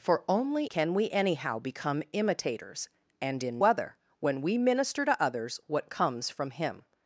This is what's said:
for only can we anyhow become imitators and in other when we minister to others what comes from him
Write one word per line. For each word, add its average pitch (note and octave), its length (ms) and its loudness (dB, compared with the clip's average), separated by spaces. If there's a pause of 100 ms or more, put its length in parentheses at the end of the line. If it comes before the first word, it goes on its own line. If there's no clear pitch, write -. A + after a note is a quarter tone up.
for E3+ 260 2
only C#4 420 2
can E3 240 0
we G#3 160 2
anyhow D#3 500 0
become C#3+ 420 -2 (120)
imitators D#3+ 760 -2 (320)
and C3+ 240 -4
in A#2+ 200 -2
other G#3 340 2 (220)
when C#3 220 0
we F#3 160 2
minister B3+ 480 2
to C#4+ 160 2
others B2 460 -2
what D3 240 -2
comes B2 400 0
from C#3 180 -4
him B2+ 340 -6 (240)